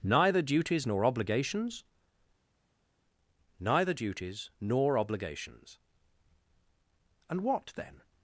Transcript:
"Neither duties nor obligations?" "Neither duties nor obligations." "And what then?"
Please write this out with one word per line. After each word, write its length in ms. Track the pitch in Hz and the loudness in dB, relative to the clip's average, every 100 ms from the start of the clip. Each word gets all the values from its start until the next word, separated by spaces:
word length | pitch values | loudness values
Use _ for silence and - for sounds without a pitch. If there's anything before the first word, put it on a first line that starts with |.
"Neither 380 | 95 127 185 180 | 4 4 6 4
duties 460 | 139 147 160 165 123 | 2 0 2 -2 0
nor 180 | 101 | 2
obligations?" 760 | 117 120 98 113 139 202 233 - _ _ _ _ _ _ _ _ _ _ _ _ _ _ _ _ _ _ | 2 2 0 0 0 -4 -4 -8 _ _ _ _ _ _ _ _ _ _ _ _ _ _ _ _ _ _
"Neither 340 | 95 151 185 | 2 2 2
duties 580 | 151 110 92 92 104 - _ | -2 -4 -4 -8 -10 -14 _
nor 380 | 104 127 139 131 | -2 2 2 2
obligations." 800 | 104 104 90 73 - 58 - - _ _ _ _ _ _ _ _ _ _ _ _ _ _ _ | 0 -4 -6 -8 -12 -16 -20 -20 _ _ _ _ _ _ _ _ _ _ _ _ _ _ _
"And 140 | 175 | -4
what 320 | 220 262 - | -2 -4 -6
then?" 280 | - 80 71 _ _ | -12 -12 -16 _ _